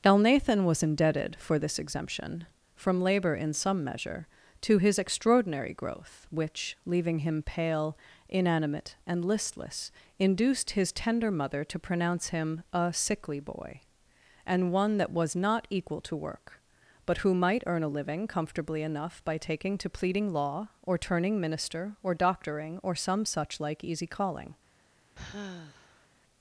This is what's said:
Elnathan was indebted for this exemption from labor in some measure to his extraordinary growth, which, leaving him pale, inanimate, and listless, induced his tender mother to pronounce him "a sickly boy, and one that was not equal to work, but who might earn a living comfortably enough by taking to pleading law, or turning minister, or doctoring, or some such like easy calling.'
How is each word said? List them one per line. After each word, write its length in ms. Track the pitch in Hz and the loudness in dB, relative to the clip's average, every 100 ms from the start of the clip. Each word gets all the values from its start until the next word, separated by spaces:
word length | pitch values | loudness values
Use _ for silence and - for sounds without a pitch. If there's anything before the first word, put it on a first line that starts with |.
Elnathan 600 | 196 202 214 277 - 208 | 8 8 8 6 4 4
was 180 | 180 156 | 4 4
indebted 560 | 156 151 156 151 - 165 | 2 4 4 4 -4 -8
for 200 | - 151 | 0 0
this 180 | 151 - | 0 -4
exemption 720 | 151 - 165 - - 165 170 _ _ | -6 -8 -6 -8 -8 -10 -12 _ _
from 280 | - 196 180 | -4 0 2
labor 340 | 185 196 185 151 | 4 4 2 0
in 160 | 156 | -2
some 320 | 151 196 196 | 0 0 0
measure 440 | 139 - - - 160 _ - _ | -2 -6 -8 -8 -12 _ -20 _
to 160 | - 208 | 4 6
his 200 | 202 202 | 6 2
extraordinary 760 | - - 220 247 190 143 - | -2 0 6 6 4 -4 -6
growth, 520 | - - - 151 - - | -6 -6 -6 -14 -20 -8
which, 480 | 160 156 - - - - | -4 -4 -4 -10 -10 -2
leaving 340 | 175 170 165 | 0 2 0
him 240 | 156 156 | 0 -2
pale, 540 | - - 165 156 156 151 - - - | -2 -4 -2 0 -2 -6 -18 -20 -4
inanimate, 680 | 190 180 165 151 151 - - - | 0 2 2 0 -4 -8 -14 -6
and 200 | 175 175 | -2 0
listless, 680 | 214 - - - - - - - _ | 0 -2 -8 -10 -10 -12 -16 -20 _
induced 540 | 190 185 247 254 - | 2 4 2 2 0
his 220 | 208 185 | 0 0
tender 360 | - 233 233 226 | 0 0 0 0
mother 360 | 170 139 143 151 | 0 -2 -4 -4
to 120 | 170 | -8
pronounce 520 | - 175 175 175 - | -2 0 0 0 -2
him 340 | 165 156 160 - | -2 -2 -4 -4
"a 220 | 180 175 | 0 0
sickly 480 | 165 - 208 - 143 | 0 -2 -4 -4 -8
boy, 400 | 143 - - - _ _ _ _ _ - - | -8 -10 -12 -14 _ _ _ _ _ -16 0
and 260 | 180 180 | 2 4
one 240 | 185 208 208 | 2 2 2
that 160 | 175 | 2
was 240 | 170 160 175 | 2 0 2
not 320 | 196 226 - | 2 0 0
equal 300 | 196 - 151 | -4 -4 -10
to 160 | - 156 | -6 -6
work, 460 | 151 - - - _ _ _ _ - | -6 -10 -18 -20 _ _ _ _ -2
but 120 | 175 | 2
who 160 | 202 | 4
might 300 | 185 180 233 - | 4 4 2 0
earn 180 | 170 | -2
a 60 | 156 | 0
living 360 | 147 135 160 214 | -2 -4 -4 -2
comfortably 560 | 185 160 - 156 156 | -2 -2 -4 -4 -4
enough 400 | 156 147 165 - - | -4 -4 -6 -6 -6
by 120 | 160 | -4
taking 400 | - 156 190 196 | -4 -4 -2 -4
to 120 | 190 | -6
pleading 420 | - 185 185 208 | -4 -2 0 0
law, 380 | 156 143 151 214 _ | 0 -2 -4 -8 _
or 160 | - 175 | -2 -2
turning 440 | - 175 185 214 | 0 0 2 0
minister, 560 | 160 156 - 165 196 208 | -2 -4 -6 -6 -8 -6
or 120 | 190 | -4
doctoring, 680 | 170 180 185 - 151 156 180 | 2 2 2 -6 -6 -8 -6
or 140 | 190 170 | -4 -2
some 300 | - 190 214 | 0 0 0
such 340 | 175 147 - | -2 -4 -4
like 240 | 151 156 | -4 -4
easy 240 | - 165 165 | -6 -6 -6
calling.' 480 | - 190 156 - - _ _ _ _ _ - - 202 196 175 156 - - _ _ _ _ _ | -4 -4 -4 -12 -18 _ _ _ _ _ -16 -14 -10 -12 -12 -18 -20 -20 _ _ _ _ _